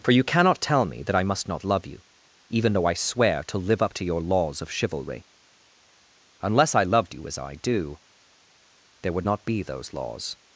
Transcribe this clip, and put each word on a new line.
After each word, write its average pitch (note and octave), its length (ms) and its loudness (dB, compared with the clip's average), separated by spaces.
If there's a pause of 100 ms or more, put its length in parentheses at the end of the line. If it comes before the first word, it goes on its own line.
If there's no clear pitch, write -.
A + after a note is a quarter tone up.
For - 100 2
you B2+ 120 6
cannot F3 380 4
tell C3+ 240 2
me C2 180 -8
that F#2+ 120 -2
I F#2 80 2
must G2 240 -2
not E2+ 160 -4
love F#2+ 220 0
you, - 160 -14 (480)
even A2+ 240 2
though F#2 120 2
I E2+ 80 4
swear F2 520 0
to - 140 -4
live G2 240 2
up G#2 120 0
to F#2+ 100 -6
your E2+ 160 0
laws E2 400 0
of D#2+ 100 -10
chivalry. C#2 540 -6 (1160)
Unless A#2 340 2
I G#2 100 4
loved G2 300 2
you D2 120 -14
as C#2+ 100 -10
I C#2+ 200 -10
do F2 420 -2 (1000)
there F#2 120 -2
would F2+ 140 0
not G2+ 200 0
be A2 180 -2
those C2+ 300 -8
laws." A#1+ 440 -8 (180)